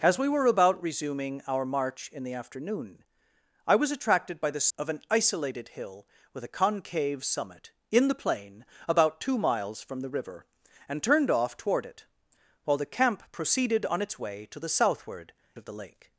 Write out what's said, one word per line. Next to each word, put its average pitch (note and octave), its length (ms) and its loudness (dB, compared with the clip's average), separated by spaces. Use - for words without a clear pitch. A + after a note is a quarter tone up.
As F3 140 6
we C4+ 100 0
were C#4+ 200 4
about F#3 340 6
resuming C#3 640 -4
our C3+ 180 0
march C3 480 -2
in C3+ 120 -8
the B2+ 100 -6
afternoon C3 680 -8
I F#3 80 6
was C4 160 2
attracted F3+ 500 0
by D3+ 80 0
the C#3+ 180 -2
of C#3+ 100 -4
an D#3 120 -4
isolated D3+ 600 0
hill G2+ 360 -12
with A#2+ 120 -10
a - 100 -14
concave E3+ 720 -2
summit, - 480 -6
in B3 160 4
the C4+ 80 0
plain, G#2 500 -6
about D#3 320 4
two C4 160 -2
miles A2+ 460 0
from C3 200 -8
the C3 80 -8
river, F#2+ 360 -8
and D3 140 -6
turned C#4 280 4
off B2 260 2
toward D#3+ 300 -2
it, - 200 -18
while C#3+ 120 2
the C#3 80 -2
camp A#3+ 460 0
proceeded A3 540 0
on F3 140 0
its G3+ 200 -6
way G#2 320 -8
to D3+ 80 -12
the D#3 100 -6
southward A2+ 600 0
of G#2+ 80 -16
the G#2+ 100 -12
lake. G#2 320 -14